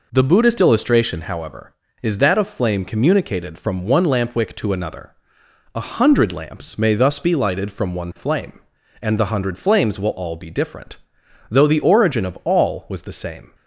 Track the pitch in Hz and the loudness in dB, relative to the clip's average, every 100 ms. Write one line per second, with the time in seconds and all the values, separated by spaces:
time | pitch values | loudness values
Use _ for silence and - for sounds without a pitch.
0 | _ 123 131 190 233 233 175 110 - 120 | _ 0 4 4 4 4 4 4 4 2
1 | 113 82 85 87 80 - - _ _ _ | 2 -6 -6 -6 -8 -12 -20 _ _ _
2 | 113 101 139 202 196 - 120 101 92 107 | -4 2 2 2 -2 -2 0 0 -2 0
3 | 135 196 - 95 85 82 107 92 92 147 | 2 2 0 -6 -6 -6 -6 -4 0 2
4 | 180 127 120 120 110 - 104 92 85 - | 2 0 0 -2 -4 -4 -4 -2 -4 -10
5 | - _ _ _ _ _ _ 113 - - | -18 _ _ _ _ _ _ -10 -10 2
6 | 269 254 101 80 80 - - - 110 107 | 4 6 2 0 -10 -12 -12 -2 0 4
7 | 131 - 170 160 104 92 101 - 95 90 | 2 2 0 0 0 -2 -6 -4 -4 -4
8 | 87 - 135 151 85 - _ _ _ _ | -8 -8 -4 -4 -6 -18 _ _ _ _
9 | 110 110 101 107 95 87 185 220 117 98 | -2 0 0 0 -4 -4 0 2 0 -2
10 | 98 - 87 82 82 107 160 - - - | -4 -4 -8 -8 -6 -6 -6 -8 -18 -20
11 | _ _ _ _ - 123 147 156 151 214 | _ _ _ _ 0 2 4 4 4 4
12 | 196 123 92 - 165 185 104 82 - 95 | 4 0 -4 -6 0 2 2 -2 -8 -8
13 | - - 87 80 - _ | -6 -8 -8 -12 -20 _